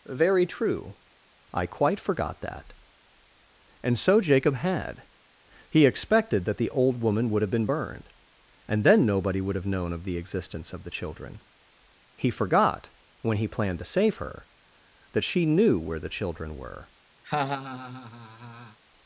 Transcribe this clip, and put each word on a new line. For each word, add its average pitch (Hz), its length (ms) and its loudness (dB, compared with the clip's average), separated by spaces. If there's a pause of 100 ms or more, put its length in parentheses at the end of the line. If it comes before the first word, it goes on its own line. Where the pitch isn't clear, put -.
"Very 175 400 2
true; 131 500 -4 (560)
I 90 140 0
quite 160 320 0
forgot - 420 -4
that." - 320 -10 (1080)
And 120 160 2
so 202 200 4
Jacob 139 360 4
had. 127 480 -4 (680)
He 156 160 8
expected 123 600 2
that 104 120 -2
the 117 140 -2
old 127 320 0
woman 113 280 2
would 104 120 2
have 95 100 -2
been 113 160 0
burned, 117 460 -4 (580)
and 107 160 0
then 180 220 8
nobody 95 360 2
would 95 140 -2
have 92 120 -2
known 90 260 0
of 85 100 -6
the 90 140 -4
existence 87 560 -6
of 87 100 -12
the 85 80 -12
children; 80 480 -10 (760)
he 131 120 0
forgot, 117 600 0 (300)
when 110 160 0
he 107 100 0
planned 95 320 -2
to 87 60 -10
save 208 320 0
her, - 320 -12 (640)
that 107 100 2
she 175 220 0
knew 156 340 4
where 80 220 -4
the 85 80 -8
children 80 480 -6
were. 58 320 -12 (2250)